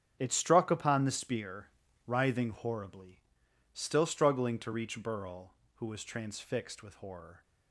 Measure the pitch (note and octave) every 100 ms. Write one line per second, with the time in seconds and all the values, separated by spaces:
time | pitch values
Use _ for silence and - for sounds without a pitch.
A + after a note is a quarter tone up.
0 | _ _ B2+ - - E3+ F3+ E3 D3+ C#3
1 | C3+ - - A#2 G2+ F#2+ - _ _ _
2 | - B2 C3+ A#2+ A#2 G2+ A#2 A2+ G2 G2
3 | F#2 F#2 _ _ _ _ _ - - D3
4 | D#3+ - D3 C3 A#2+ A#2 - A2+ A2+ A#2
5 | A2 G#2+ F#2+ F2+ F#2+ _ _ _ A#2 G#2+
6 | - A#2 A2 - - B2 - - G#2+ -
7 | G2 F2+ E2 F2+ _ _ _